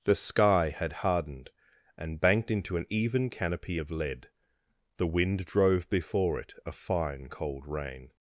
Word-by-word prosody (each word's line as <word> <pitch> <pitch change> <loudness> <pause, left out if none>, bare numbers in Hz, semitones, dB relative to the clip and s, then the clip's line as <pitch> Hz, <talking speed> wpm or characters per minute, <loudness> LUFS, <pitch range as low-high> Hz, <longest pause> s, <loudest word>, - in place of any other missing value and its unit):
The 100 - +5
sky 95 -8 +5
had - - -4
hardened 75 -8 -2 0.5
and 80 -1 -7
banked 105 +6 +4
into 95 -5 -1
an 85 - -4
even 115 +4 +1
canopy 85 -2 -4
of 75 -2 -6
lead, 80 -6 -5 0.7
the 90 - +1
wind 90 +3 +1
drove 95 -1 +3
before 95 0 0
it - - -16
a - - -7
fine 75 -7 -3
cold 70 -1 -7
rain. 70 -4 -7
85 Hz, 150 wpm, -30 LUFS, 75-95 Hz, 0.7 s, The